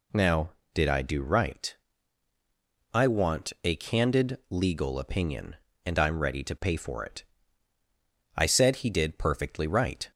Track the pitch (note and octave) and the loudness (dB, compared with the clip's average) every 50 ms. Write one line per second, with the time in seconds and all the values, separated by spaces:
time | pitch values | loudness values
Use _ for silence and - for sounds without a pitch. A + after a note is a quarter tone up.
0 | _ _ - G#2+ F#2+ F2+ E2 D#2+ D#2 - _ _ _ _ _ - D#2 C#2+ C#2+ C2+ | _ _ 0 2 4 4 4 2 0 -4 _ _ _ _ _ 2 2 2 2 0
1 | C2+ C2+ D2+ C#2+ C2+ C2+ F2+ A#2 G#2 C2+ - _ - - - _ _ _ _ _ | 0 -2 -4 -4 0 2 2 2 2 0 -6 _ -12 -12 -12 _ _ _ _ _
2 | _ _ _ _ _ _ _ _ _ _ _ _ _ _ _ _ _ _ - A#2 | _ _ _ _ _ _ _ _ _ _ _ _ _ _ _ _ _ _ 0 2
3 | C3+ C3 A2+ G#2 F#2 E2 D#2+ D2+ - - - _ - F2 E2 - - - - A2+ | 2 4 4 2 2 2 0 -2 -6 -10 -12 _ -2 -2 -2 -2 -4 -2 0 2
4 | A#2+ B2+ B2 C3 C3 B2+ C3 - _ _ F#2+ F2+ F#2+ F#2 E2+ D2 D2+ C2+ C2 C2+ | 2 2 2 2 0 0 -4 -10 _ _ -2 0 2 0 2 0 -2 -4 -2 -6
5 | C2+ - - G2 F2+ D#2+ C#2 G#1 G1+ E2 D#2+ - _ _ _ _ _ F2+ F2 E2 | -6 -4 -2 -2 0 -2 -2 -6 -10 -12 -16 -18 _ _ _ _ _ -2 2 2
6 | D#2 D2+ D#2+ D#2+ D2+ C2+ B1+ C#2 C2+ - C#2+ - - G2 E2 D#2+ - - B1+ A1+ | 2 2 2 0 -2 -2 -2 -4 -6 -8 -8 -4 -2 -2 -2 -2 -4 -8 -8 -8
7 | - - - - - _ _ _ _ _ _ _ _ _ _ _ _ _ _ _ | -10 -10 -12 -18 -20 _ _ _ _ _ _ _ _ _ _ _ _ _ _ _
8 | _ _ _ _ _ _ _ - D#2+ E2 - - C3 B2+ C3 - - A#2+ F#2 E2+ | _ _ _ _ _ _ _ 0 0 2 4 4 4 4 4 2 -4 -2 0 0
9 | D#2 D#2 - - - - C#2+ - D2 C#2+ - - D#2 D2+ E2+ A#2 B2+ C#2 - - | 0 0 -2 -2 -2 -2 0 -2 -4 -8 -4 -4 -4 0 0 0 0 0 -4 -8
10 | - - _ | -12 -12 _